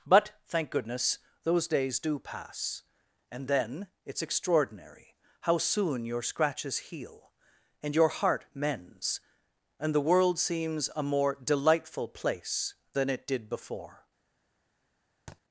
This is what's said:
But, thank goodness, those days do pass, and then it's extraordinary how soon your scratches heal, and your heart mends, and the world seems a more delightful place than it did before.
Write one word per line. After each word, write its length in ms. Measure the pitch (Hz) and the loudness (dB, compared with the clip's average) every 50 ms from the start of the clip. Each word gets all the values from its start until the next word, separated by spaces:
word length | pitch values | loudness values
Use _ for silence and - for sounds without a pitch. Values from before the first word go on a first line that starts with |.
| _ | _
But, 260 | 143 175 208 208 - - _ _ | 8 8 8 8 6 -18 _ _
thank 220 | _ - 165 156 131 | _ -2 -2 -2 0
goodness, 500 | - 139 107 113 120 123 - - - - _ _ _ _ _ | -2 -2 0 0 -4 -2 -2 -2 -4 -4 _ _ _ _ _
those 240 | 160 170 175 156 | 2 2 2 2
days 320 | - 160 139 135 135 123 - | 2 0 0 0 0 -2 -2
do 200 | - 156 151 139 | -2 -2 -2 -2
pass, 640 | _ - - 98 - - - - - - - - _ _ _ _ _ _ _ _ _ _ | _ -8 -10 -10 -10 -10 -10 -8 -8 -6 -8 -10 _ _ _ _ _ _ _ _ _ _
and 160 | 117 131 139 | -10 -8 -2
then 400 | 123 139 135 117 110 127 170 202 _ _ _ _ | 0 2 2 0 -2 -6 -8 -10 _ _ _ _
it's 160 | 139 127 - | -10 -6 -6
extraordinary 960 | 160 - - - - 180 175 156 139 - 113 90 76 76 78 - - - _ _ _ _ _ _ | -6 -4 -4 -4 0 4 4 4 4 2 -4 -16 -16 -18 -20 -20 -20 -20 _ _ _ _ _ _
how 160 | - - 170 | 0 2 2
soon 480 | 160 - - - 208 202 165 135 120 117 | 2 2 -2 0 0 0 0 0 -2 -2
your 160 | 117 117 120 | -4 -4 -4
scratches 560 | 117 - - - 156 147 139 - - 139 127 | -4 -6 0 0 0 0 0 -4 -8 -6 -6
heal, 540 | - - - 175 151 120 80 - - - _ _ _ _ _ _ _ _ _ _ _ | -6 -8 -10 -12 -10 -10 -12 -14 -18 -20 _ _ _ _ _ _ _ _ _ _ _
and 140 | - 147 143 | -6 0 4
your 140 | 160 160 156 | 4 4 4
heart 360 | - - 208 185 151 117 - _ _ | 4 0 0 0 0 0 -4 _ _
mends, 680 | 139 143 151 135 98 87 87 92 - - - - - _ _ _ _ _ _ _ _ _ _ _ _ | -4 -2 -2 -2 -4 -8 -18 -16 -8 -6 -6 -6 -6 _ _ _ _ _ _ _ _ _ _ _ _
and 160 | 147 156 147 | -2 2 2
the 60 | 151 | 2
world 380 | 139 156 180 185 185 180 175 156 | 4 6 4 6 6 4 2 0
seems 500 | - - 175 165 160 160 160 156 143 - - | -2 -2 -2 -2 -2 -2 -2 -4 -4 -4 -4
a 80 | 156 143 | -4 -2
more 340 | 143 143 143 139 139 139 - 131 | 0 2 2 2 0 0 -2 -2
delightful 640 | 147 147 143 139 156 160 165 165 - - 143 120 | 0 0 4 4 4 4 4 0 -8 -6 -6 -6
place 680 | 113 _ - - 147 127 - - - - - - - - _ _ _ _ | -6 _ -4 -4 -4 -4 -4 -8 -8 -6 -6 -6 -8 -10 _ _ _ _
than 160 | 139 135 135 | -2 0 0
it 180 | 135 123 _ | -2 -6 _
did 220 | - 135 120 110 107 | -4 -4 -4 -2 -6
before. 560 | 120 113 - - 120 98 85 82 - - _ _ _ _ _ _ _ _ _ _ _ _ _ _ _ _ _ _ _ _ _ _ _ _ _ - - _ _ _ | -8 -8 -6 -8 -8 -8 -8 -12 -16 -20 _ _ _ _ _ _ _ _ _ _ _ _ _ _ _ _ _ _ _ _ _ _ _ _ _ -20 -20 _ _ _